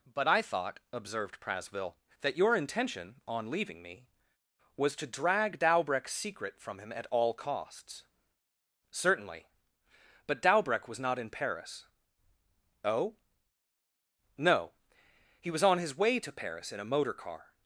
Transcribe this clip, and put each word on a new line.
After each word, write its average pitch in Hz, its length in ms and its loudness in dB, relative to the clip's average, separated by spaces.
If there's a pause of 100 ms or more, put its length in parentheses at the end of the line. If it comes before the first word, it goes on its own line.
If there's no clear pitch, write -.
"But 135 220 0
I 190 140 6
thought," 95 380 -4 (120)
observed 104 480 -6
Prasville, 95 560 -6 (260)
"that 143 160 -2
your 214 180 6
intention, 139 720 -4
on 113 220 -4
leaving 131 320 -6
me, 87 280 -16 (680)
was 143 220 2
to 147 100 -8
drag 175 520 0
Daubrecq's 160 520 4
secret - 480 -6
from 101 200 -10
him 107 120 -14
at 113 200 -8
all 117 220 4
costs." - 720 -8 (840)
"Certainly. 101 560 -2 (800)
But 143 140 -2
Daubrecq 180 460 4
was 117 120 -10
not 127 200 0
in 113 100 -8
Paris." - 580 -6 (960)
"Oh?" 127 320 0 (1200)
"No. 139 360 4 (680)
He 175 120 -6
was 160 120 2
on 185 140 6
his 165 180 -4
way 220 240 2
to 147 120 -8
Paris 85 400 -8
in 104 80 -8
a 104 60 -8
motor 131 280 2
car." - 400 -10 (120)